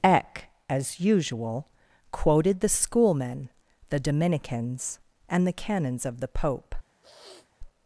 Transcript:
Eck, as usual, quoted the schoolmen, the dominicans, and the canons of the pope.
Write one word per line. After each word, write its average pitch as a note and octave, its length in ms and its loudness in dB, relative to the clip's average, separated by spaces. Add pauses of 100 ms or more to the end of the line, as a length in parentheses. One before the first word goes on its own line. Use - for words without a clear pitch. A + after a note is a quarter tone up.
Eck, - 420 2 (220)
as C3+ 320 -4
usual, C#3 680 0 (440)
quoted E3 500 2
the G#3+ 80 0
schoolmen, C#3 800 0 (420)
the D3 80 -2
dominicans, C#3+ 960 -2 (320)
and F3+ 160 2
the F3+ 80 0
canons C#3 540 -4
of B2 140 -8
the C3 60 -4
pope. - 460 -2 (1120)